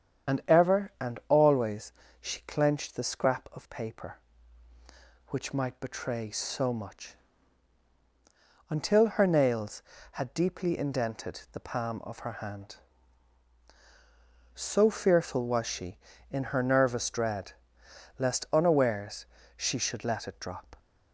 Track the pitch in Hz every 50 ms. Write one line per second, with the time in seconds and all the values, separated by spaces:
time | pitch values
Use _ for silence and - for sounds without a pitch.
0 | _ _ _ _ _ - 139 135 - - 160 165 175 180 190 202 202 196 _ _
1 | 131 123 120 - _ _ 147 151 151 151 143 131 117 110 104 107 - - _ _
2 | - - _ _ - - - - _ - - 147 147 147 147 143 - - - -
3 | 120 - - _ - 131 127 - _ - - - - _ - - 117 113 - -
4 | - - - _ _ _ _ - - - - - - - - - - - - -
5 | - - _ _ _ _ - 131 - - - 135 131 123 - _ - 127 - -
6 | - 131 120 117 113 107 110 - - - - - 135 123 120 113 104 95 - _
7 | - - - _ _ _ _ _ _ _ _ _ _ _ _ _ _ _ _ _
8 | _ _ _ _ _ _ _ _ _ _ _ _ _ _ 156 156 - - 208 214
9 | 226 214 - - 202 185 165 151 139 127 120 110 104 107 - - _ _ - -
10 | - - - - 139 123 _ - 175 185 - - - 175 165 - 147 143 131 135
11 | 117 113 110 - - 95 92 - - _ - 98 _ - - 123 117 117 113 107
12 | - - - - - 120 107 - - 104 101 101 98 - - - _ _ _ _
13 | _ _ _ _ _ _ _ _ _ _ _ _ _ - _ _ - - - -
14 | _ _ _ _ _ _ _ _ _ _ _ - - - - 202 208 220 - -
15 | - 202 175 170 165 - - 131 120 120 123 117 113 - - - - - - _
16 | _ - - - - - - 139 131 - - 131 123 127 135 135 131 123 123 117
17 | - - - - 113 110 104 98 - - - _ _ _ _ _ - - - -
18 | - - _ - 131 127 120 - - - - 156 165 175 160 143 131 120 107 101
19 | 101 101 - - - _ _ - - - _ - - - - 120 - - - 110
20 | - 117 113 104 - - - _ - 92 90 - - - - - _ _ _ _
21 | _ _